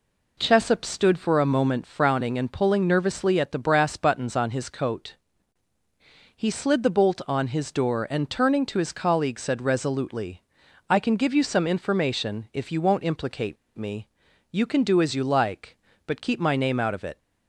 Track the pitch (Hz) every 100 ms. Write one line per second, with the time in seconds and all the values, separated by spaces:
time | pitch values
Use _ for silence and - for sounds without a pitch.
0 | _ _ _ _ - 226 - 226 - -
1 | 190 175 - 156 139 135 135 127 - -
2 | 143 131 120 123 127 - 196 202 185 180
3 | 185 - 190 185 139 143 123 151 151 -
4 | 151 135 123 123 117 131 120 - 127 113
5 | - _ _ _ _ _ _ _ _ _
6 | _ _ _ _ 220 - 269 285 220 185
7 | 196 185 - 139 135 151 143 - 123 117
8 | 110 151 143 - 262 285 269 196 165 -
9 | 180 165 143 120 - 123 127 131 147 135
10 | 131 117 92 92 _ _ _ _ _ 196
11 | - 214 262 285 277 196 165 180 - 196
12 | 143 123 110 104 110 139 - 160 180 196
13 | 165 156 131 - 107 - _ - 107 104
14 | - _ _ _ _ 180 233 285 220 180
15 | 160 135 131 139 110 92 - _ _ _
16 | - 147 - 247 165 139 131 123 113 101
17 | 85 71 _ _